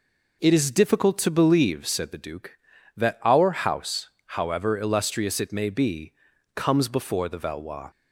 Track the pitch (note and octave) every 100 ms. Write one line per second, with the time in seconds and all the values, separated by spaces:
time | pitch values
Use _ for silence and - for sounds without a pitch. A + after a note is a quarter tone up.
0 | _ _ _ _ D#3+ E3 C#3+ B2 G#3 A3
1 | G3 F#3+ F3+ D#3+ D#3+ E3+ A#2 D2 - -
2 | D#2+ D#2 D#2+ F2+ - _ _ _ _ -
3 | A2+ - A2+ C#3 F#3 E3 - C#2+ - -
4 | - _ _ - E2+ E2+ G#2+ G#2 G#2+ G#2+
5 | - - G2+ - G#2 G#2 G#2 G2 C3 D#2+
6 | D#2+ _ _ _ _ - - C#3 B2 B2+
7 | - F#2+ F2 E2+ D#2+ D2 D#2 D2 C2+ _
8 | _